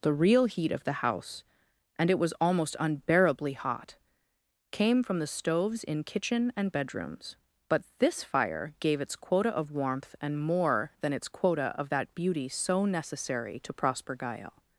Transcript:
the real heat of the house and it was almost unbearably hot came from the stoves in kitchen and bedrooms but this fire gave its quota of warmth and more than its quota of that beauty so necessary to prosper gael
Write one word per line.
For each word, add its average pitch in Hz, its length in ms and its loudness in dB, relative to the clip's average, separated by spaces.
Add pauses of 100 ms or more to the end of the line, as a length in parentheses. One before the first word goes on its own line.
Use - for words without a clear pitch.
the 151 120 2
real 208 320 6
heat 165 260 -2
of 143 120 -2
the 147 100 -2 (100)
house - 400 -4 (540)
and 165 120 4
it 185 80 4
was 165 240 0
almost 170 380 2
unbearably 156 720 2
hot - 440 -6 (720)
came 240 320 2
from 185 160 -2
the 151 80 -2
stoves 185 560 -2
in 151 200 -4
kitchen 240 520 -2
and 196 160 -2
bedrooms 98 640 -6 (340)
but 160 140 4 (160)
this 302 240 2
fire 104 560 0
gave 151 200 2
its 139 160 -6
quota 196 340 2
of 151 220 -2
warmth 135 480 -4
and 147 220 -4
more 156 500 2 (100)
than 143 120 0
its - 140 -6
quota 160 500 0
of 143 120 -6
that 139 240 -2
beauty 170 340 -2
so 185 380 0
necessary 139 760 -4
to - 140 -10
prosper 131 420 -2
gael 113 460 -10 (160)